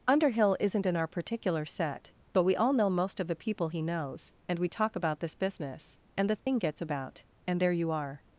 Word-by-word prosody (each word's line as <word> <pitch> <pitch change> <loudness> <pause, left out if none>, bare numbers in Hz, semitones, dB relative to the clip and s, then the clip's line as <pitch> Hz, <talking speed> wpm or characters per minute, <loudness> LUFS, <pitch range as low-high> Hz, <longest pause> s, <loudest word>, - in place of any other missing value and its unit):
Underhill 245 -8 +5
isn't 200 -1 +1
in 175 -2 +2
our 165 0 +1
particular 175 -2 -2
set, 155 -2 -4 0.2
but 185 - +6
we 190 +1 +4
all 240 +7 +4
know 215 -6 +4
most 185 +1 0
of 185 - -1
the 170 - -1
people 180 -2 -2
he 165 0 -4
knows, 160 -4 -4 0.2
and 175 -1 0
we 180 0 +1
talk 215 +4 0
about 155 -3 -1
this 165 -2 -4
business, 160 -7 -4 0.2
and 195 +1 +2
the 215 - +3
thing 265 +4 0
gets 155 -8 -2
about, 145 -5 -5 0.2
and 180 -1 0
there 180 -1 +4
you 170 -1 0
are! 145 -3 -4
180 Hz, 220 wpm, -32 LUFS, 160-200 Hz, 0.2 s, but